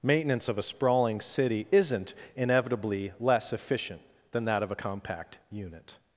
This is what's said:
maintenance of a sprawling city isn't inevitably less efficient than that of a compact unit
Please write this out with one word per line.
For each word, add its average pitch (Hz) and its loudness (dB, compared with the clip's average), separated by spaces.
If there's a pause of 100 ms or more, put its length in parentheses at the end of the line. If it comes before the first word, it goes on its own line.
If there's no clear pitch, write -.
maintenance 143 2
of 107 -2
a 101 -2
sprawling 123 2
city 113 0
isn't 139 2 (220)
inevitably 117 0
less 120 2
efficient 110 -4 (300)
than 117 -2
that 107 2
of 98 -4
a 101 -4
compact 98 -8 (100)
unit 92 -12 (180)